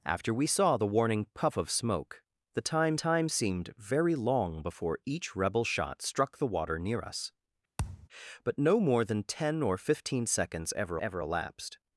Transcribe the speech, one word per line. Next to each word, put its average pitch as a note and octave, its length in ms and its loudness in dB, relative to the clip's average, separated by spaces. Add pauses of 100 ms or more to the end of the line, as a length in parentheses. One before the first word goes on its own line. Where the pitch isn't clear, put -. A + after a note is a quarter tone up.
After F2 280 0
we C3+ 140 2
saw E3 300 4
the G#2 100 2
warning G#2+ 480 4
puff - 220 0
of F2 120 -2
smoke, - 540 -2 (320)
the A#2 60 0
time D#3+ 360 2
time E3 340 2
seemed F#2 480 -2
very D#3+ 400 0
long G#2+ 460 0
before E2 420 -4
each - 320 -6
Rebel G2 300 2
shot D2+ 360 -4
struck - 360 -2
the D3 80 -2
water E2+ 340 -2
near G2+ 220 -2
us; - 300 -10 (1120)
but A#2 140 -2
no E3 200 6
more B2 280 4
than G#2+ 180 0
ten D#3 380 -2
or F#2+ 160 2
fifteen C3 480 -2
seconds F2 500 -2
ever E2+ 240 -4
ever F2+ 200 -4
elapsed. - 580 -6 (180)